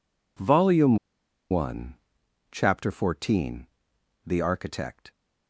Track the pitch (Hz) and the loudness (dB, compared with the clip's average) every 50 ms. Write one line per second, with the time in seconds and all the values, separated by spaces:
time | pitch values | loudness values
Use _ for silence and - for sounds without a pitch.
0 | _ _ _ _ _ _ _ - 98 101 143 165 185 196 180 160 147 135 117 104 | _ _ _ _ _ _ _ -8 0 2 4 4 4 4 4 4 4 4 4 2
1 | _ _ _ _ _ _ _ _ _ _ 92 87 73 64 57 58 60 62 62 _ | _ _ _ _ _ _ _ _ _ _ -2 -2 -2 -4 -8 -10 -12 -14 -16 _
2 | _ _ _ _ _ _ _ _ _ _ - - - 101 92 - - 107 - - | _ _ _ _ _ _ _ _ _ _ -8 -2 0 0 0 0 -4 -8 -4 -2
3 | - 90 80 _ - - 110 92 73 62 60 60 62 _ _ _ _ _ _ _ | -4 -4 -4 _ -2 -2 0 0 0 -4 -8 -12 -16 _ _ _ _ _ _ _
4 | _ _ _ _ _ - 90 85 80 87 92 - - - - - 73 64 - _ | _ _ _ _ _ -4 -4 -2 0 -2 -4 -4 -6 -10 -8 -10 -10 -10 -12 _
5 | _ - _ _ _ _ _ _ _ | _ -20 _ _ _ _ _ _ _